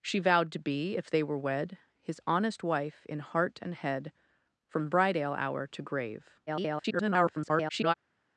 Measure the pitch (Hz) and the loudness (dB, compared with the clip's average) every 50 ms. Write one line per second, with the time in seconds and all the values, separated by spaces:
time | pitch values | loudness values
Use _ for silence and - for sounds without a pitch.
0 | - - - 202 170 185 175 170 170 160 - 156 - 151 139 139 151 185 - - | -4 0 -2 2 4 6 6 6 4 2 -4 -4 -2 -2 -2 0 -2 -2 -4 -4
1 | - - - 160 151 143 147 139 139 139 135 139 156 180 190 - _ _ _ _ | -4 0 0 0 0 0 -2 -2 0 0 0 0 -2 -4 -8 -16 _ _ _ _
2 | _ - 160 - _ - 165 180 214 226 208 - - 165 165 143 143 151 - - | _ -10 -10 -6 _ 0 2 2 2 0 -4 -4 -2 0 0 0 0 -4 -8 -14
3 | _ - 156 151 143 - - 165 175 - - - - 170 170 - - 143 135 135 | _ -8 -8 -8 -8 -2 0 2 2 2 -2 -8 -8 -8 -8 -4 -4 -2 -2 -2
4 | 143 151 _ _ _ _ _ _ _ _ _ _ _ _ - 165 156 147 156 180 | -6 -10 _ _ _ _ _ _ _ _ _ _ _ _ -2 -2 -2 2 4 4
5 | 190 196 190 160 143 143 143 - 139 135 139 139 139 - - - 143 - 147 139 | 4 4 2 0 0 -2 -2 -2 -2 -2 -2 -4 -6 -8 -10 -12 -8 -4 -4 -4
6 | 123 110 110 - - - _ _ _ 156 151 160 196 156 151 151 - 220 - 175 | -4 -4 -8 -10 -14 -18 _ _ _ -6 -4 -4 -2 -4 -4 -2 -4 -2 0 0
7 | 208 214 180 180 175 170 _ 156 151 - 156 165 160 156 - - 160 165 165 _ | 0 4 4 4 4 4 _ -2 0 2 2 2 2 0 -2 0 2 2 0 _
8 | _ _ _ _ _ _ _ | _ _ _ _ _ _ _